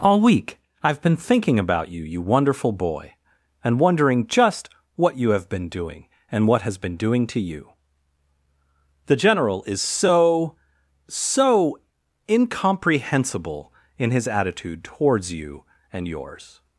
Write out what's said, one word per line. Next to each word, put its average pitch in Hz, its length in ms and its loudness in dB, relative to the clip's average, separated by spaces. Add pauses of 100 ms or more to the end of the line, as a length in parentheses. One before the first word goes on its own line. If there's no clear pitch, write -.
"All 202 180 4
week 220 400 2 (220)
I've 151 200 0
been 165 160 2
thinking 170 420 2
about 87 300 -2
you, 85 140 -10
you 82 180 -8
wonderful 131 500 2
boy, 87 440 -6 (460)
and 120 160 0
wondering 143 500 4
just - 420 0 (260)
what 165 220 0
you 120 140 2
have 95 180 -2
been 90 180 -6
doing 82 400 -10 (240)
and 110 160 2
what 117 140 4
has 101 160 -6
been 87 180 -8
doing 117 300 0
to 117 140 -4
you. 82 320 -10 (1400)
The 143 100 2
General 151 460 0
is 98 180 -6
so 170 720 2 (500)
so 220 760 0 (500)
incomprehensible 143 1400 -2 (240)
in 117 120 -2
his 123 160 0
attitude 92 580 -4
towards 104 500 -2
you 73 320 -12 (260)
and 90 160 -8
yours. 73 540 -14 (160)